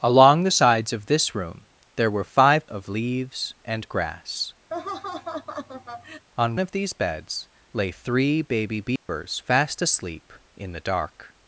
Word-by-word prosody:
Along 130 +6 +9
the 190 +1 +2
sides 115 -10 +5
of 105 -3 -6
this 150 -1 +2
room 90 -5 -8 0.3
there 115 -1 +2
were 105 -1 -2
five 140 +6 +5
of 100 -2 -12
leaves 125 +5 -4
and 110 -2 -6
grass. - - -4 1.9
On 115 -1 +1
of 185 0 -2
these 195 -1 -2
beds 80 - -5 0.3
lay 95 -3 -2
three 135 - 0
baby 110 -6 -3
beavers 125 +5 -5
fast 130 +4 +2
asleep 90 - -1 0.2
in 95 -3 -11
the 85 - -10
dark. - - -5
120 Hz, 135 wpm, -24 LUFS, 105-145 Hz, 1.9 s, Along